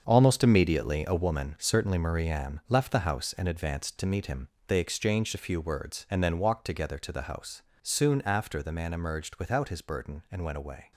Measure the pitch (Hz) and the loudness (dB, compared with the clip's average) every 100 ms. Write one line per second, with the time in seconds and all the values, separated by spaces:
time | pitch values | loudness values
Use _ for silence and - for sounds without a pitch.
0 | - 117 131 - 127 101 85 76 73 76 | 6 8 8 8 8 8 6 2 0 -2
1 | 78 90 87 76 71 73 - 113 101 90 | 0 0 2 0 -4 -6 0 2 2 0
2 | 82 82 82 76 69 73 _ 123 - 120 | 0 0 0 -2 -4 -10 _ 0 2 -2
3 | 85 65 - - 90 82 78 71 - - | 0 -4 -6 -2 -2 -2 -4 -4 -8 -4
4 | 95 98 92 67 69 _ - 95 85 - | -2 -2 -4 -8 -10 _ 0 0 0 -2
5 | 107 107 110 - - 87 82 73 - - | 0 0 -2 -6 -4 -4 -2 -6 -6 -12
6 | - 98 87 85 104 113 - 82 76 71 | -4 0 2 2 0 0 -6 -6 -6 -6
7 | - 65 - - - - _ _ - - | -8 -8 -8 -10 -12 -16 _ _ -6 2
8 | 147 139 101 101 - 76 73 82 85 85 | 2 2 0 -2 -2 -6 -4 -6 -4 -4
9 | 85 78 - - 90 127 147 85 - 71 | -4 -6 -8 -10 -4 -2 -2 -8 -6 -8
10 | - 73 - 90 82 71 69 67 - | -8 -14 -10 -6 -6 -6 -8 -12 -16